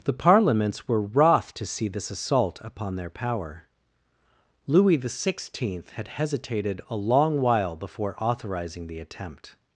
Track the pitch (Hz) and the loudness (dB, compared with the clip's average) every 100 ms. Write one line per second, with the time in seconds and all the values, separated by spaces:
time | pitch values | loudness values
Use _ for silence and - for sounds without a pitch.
0 | - 127 165 208 196 110 104 - - 113 | -2 2 6 6 6 4 2 -2 -2 0
1 | 104 120 156 143 - - 101 - 110 95 | 2 4 6 4 0 -10 -8 -4 -4 -4
2 | - 101 - 135 92 - 110 - 104 92 | -8 -10 0 2 2 -4 -14 -6 -4 -4
3 | 87 - 120 117 80 82 _ _ _ _ | -6 -6 -4 -4 -6 -12 _ _ _ _
4 | _ _ _ _ _ _ - 156 202 151 | _ _ _ _ _ _ 2 4 6 2
5 | 123 - - - - - 113 90 - - | 0 -4 -4 -4 -12 -6 -4 -4 -10 -12
6 | 107 - 151 139 - 110 101 95 - 110 | -10 -4 -2 -2 -4 -4 -2 -6 -6 -4
7 | 104 127 160 147 127 117 92 80 95 - | 2 4 4 2 2 2 0 -4 -10 -4
8 | 104 - 113 120 104 90 87 85 82 80 | -4 -2 -2 -2 -4 -6 -6 -8 -10 -10
9 | 80 - 92 82 - _ _ | -12 -10 -12 -12 -20 _ _